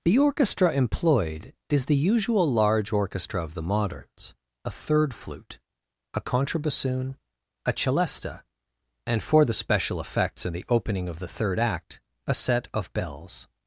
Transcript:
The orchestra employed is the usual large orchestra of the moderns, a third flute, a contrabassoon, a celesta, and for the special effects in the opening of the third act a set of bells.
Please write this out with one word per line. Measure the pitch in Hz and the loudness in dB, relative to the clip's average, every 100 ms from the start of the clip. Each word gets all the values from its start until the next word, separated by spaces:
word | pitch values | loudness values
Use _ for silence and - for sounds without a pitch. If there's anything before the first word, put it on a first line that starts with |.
The | 170 233 | 4 4
orchestra | 285 - 277 - 180 | 4 4 0 4 2
employed | 139 123 - 170 127 80 80 - _ _ | 4 2 2 4 4 2 -4 -10 _ _
is | 143 | -2
the | 131 | 2
usual | 143 165 226 208 220 160 | 2 4 2 2 2 4
large | 113 104 110 107 | 4 4 4 2
orchestra | 104 98 95 - 92 | 0 0 -4 -4 -4
of | 80 | -4
the | 80 | -4
moderns, | 82 104 101 73 - - - - _ _ | 0 0 0 -4 -14 -18 -18 -18 _ _
a | - | -10
third | - - 151 151 | -8 0 0 0
flute, | 117 - 73 - - _ _ _ _ _ | -4 -10 -12 -12 -20 _ _ _ _ _
a | - | -8
contrabassoon, | - 127 139 160 151 - 131 127 131 135 _ _ _ _ | -2 -2 0 -2 -2 -2 -2 -2 -4 -10 _ _ _ _
a | - | -4
celesta, | - 135 147 175 - 80 73 _ _ _ _ _ _ - | -2 0 0 0 -2 -6 -10 _ _ _ _ _ _ -4
and | 117 | -4
for | - 156 | 4 4
the | 135 | 4
special | 110 - 104 - 90 | 0 0 0 0 -6
effects | - - 92 - | -4 -2 -2 -2
in | 90 | -6
the | 85 - | -6 0
opening | 120 - 98 90 | 0 0 -4 -4
of | 82 | -6
the | 87 | -10
third | - 107 90 | -4 -2 0
act | 117 87 _ - _ _ - | -2 -2 _ -20 _ _ -2
a | |
set | - - 123 - | 0 2 0 -2
of | 113 - | -6 -4
bells. | 107 85 71 85 - - _ | -6 -6 -10 -14 -14 -16 _